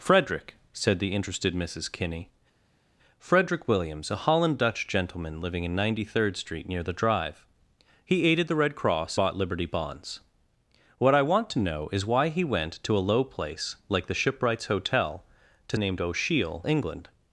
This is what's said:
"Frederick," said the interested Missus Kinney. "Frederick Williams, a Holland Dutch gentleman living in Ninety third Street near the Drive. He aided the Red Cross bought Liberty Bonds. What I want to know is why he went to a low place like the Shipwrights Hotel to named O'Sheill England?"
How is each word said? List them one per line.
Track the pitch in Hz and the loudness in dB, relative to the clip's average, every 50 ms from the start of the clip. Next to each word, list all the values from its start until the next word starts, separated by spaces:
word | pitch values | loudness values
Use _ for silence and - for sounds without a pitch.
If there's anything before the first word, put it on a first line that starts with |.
"Frederick," | - - 185 190 147 - 87 73 - - - _ _ _ _ | 4 6 4 4 6 2 -6 -6 -6 -14 -20 _ _ _ _
said | - - 110 101 | -2 2 2 2
the | 87 101 98 95 | 2 0 0 0
interested | 104 98 - 90 - - 95 87 | -2 -2 -2 -4 0 0 0 0
Missus | 90 87 82 - 82 78 | 0 -4 -4 -6 -8 -8
Kinney. | - - - 95 85 82 82 87 - _ _ _ _ _ _ _ _ _ _ _ _ _ _ _ _ _ _ | -10 -6 -4 -4 -4 -4 -6 -10 -12 _ _ _ _ _ _ _ _ _ _ _ _ _ _ _ _ _ _
"Frederick | - - 175 185 185 - 175 151 - - | -2 2 4 4 4 2 -2 -4 2 2
Williams, | 110 95 87 78 76 78 - - | 2 2 2 -2 -6 -8 -6 -6
a | 104 | -6
Holland | 98 - 151 160 165 170 165 147 | -2 2 2 4 4 4 2 2
Dutch | 120 123 117 110 - - | 2 2 0 0 -2 -6
gentleman | - - 98 90 87 - 87 82 80 78 80 | -2 0 0 0 0 -4 -8 -6 -6 -6 -6
living | 87 87 87 87 | -6 -4 -2 -2
in | 87 87 87 | -2 0 0
Ninety | 95 101 110 110 110 | 0 0 0 0 -2
third | 104 - - 117 110 101 95 | -4 -2 0 0 0 0 0
Street | - - - - 80 - | -4 -10 -8 -10 -10 -6
near | - 90 87 | -4 -4 -4
the | 82 90 | -4 -4
Drive. | 87 - 113 113 110 95 80 76 73 - _ _ _ _ _ _ _ _ _ _ _ _ _ | -2 0 2 2 2 2 0 -4 -8 -12 _ _ _ _ _ _ _ _ _ _ _ _ _
He | - 185 180 156 | 0 0 4 4
aided | 165 165 165 175 165 | 4 4 4 2 0
the | 165 | 2
Red | 151 147 147 147 | 2 2 0 0
Cross | - - 110 87 80 82 - - | 0 0 2 2 2 0 0 0
bought | - 98 90 80 | 2 2 2 2
Liberty | 95 98 85 90 85 87 | 0 -2 -2 0 -4 -4
Bonds. | 80 - 85 80 73 65 67 - - - - _ _ _ _ _ _ _ _ _ _ _ _ _ _ _ | -2 -2 -4 -4 -4 -8 -12 -14 -16 -16 -16 _ _ _ _ _ _ _ _ _ _ _ _ _ _ _
What | _ 120 131 139 | _ 4 6 6
I | 143 | 6
want | 139 147 180 214 226 - | 4 4 2 2 0 0
to | - 139 101 | -2 0 0
know | 87 78 76 76 - | 0 -2 -2 -4 -2
is | 98 101 95 | -2 -2 0
why | 107 117 127 147 165 | 2 2 2 2 2
he | 151 180 180 | 0 -2 0
went | 147 113 85 78 80 - - - | 0 0 0 -2 -2 -6 -8 -2
to | - 110 | 0 0
a | 101 92 95 | 2 2 2
low | 107 123 135 | 2 2 0
place | - - - 82 76 80 - - - - _ _ _ | -2 -4 -6 -6 -6 -6 -8 -8 -10 -10 _ _ _
like | 101 90 - | -2 -2 0
the | - 95 | -2 -4
Shipwrights | - - 139 - - 127 120 113 - - - | 0 0 -2 0 0 0 0 0 0 0 -2
Hotel | 107 92 - - - 127 92 78 78 87 - _ - _ _ _ _ _ _ - | -2 0 0 0 0 0 0 0 -4 -10 -16 _ -20 _ _ _ _ _ _ -4
to | - 110 | -2 0
named | 101 95 92 85 | 0 0 0 -2
O'Sheill | 87 87 90 - - - 170 135 92 80 82 82 - | -2 -2 -2 -2 -2 0 0 0 0 -2 -6 -8 -2
England?" | 135 156 151 113 82 76 80 85 - _ _ _ _ | 0 0 0 0 -2 -6 -8 -14 -18 _ _ _ _